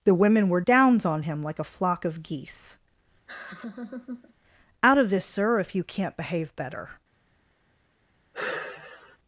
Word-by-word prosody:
The 200 -3 +6
women 205 +1 +4
were 180 0 +1
downs 245 +2 +5
on 155 -3 -2
him 150 -1 -6
like 155 +1 -8
a 155 - -5
flock 180 +1 -3
of 165 -2 -5
geese. 155 -3 -12 2.0
"Out 265 +3 +7
of 245 -7 +3
this, 190 -2 0
sir, 220 +3 0
if 190 - -5
you 185 - -1
can't 185 0 -7
behave 165 -1 -6
better!' - - -11
180 Hz, 130 wpm, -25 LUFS, 160-210 Hz, 2.0 s, Out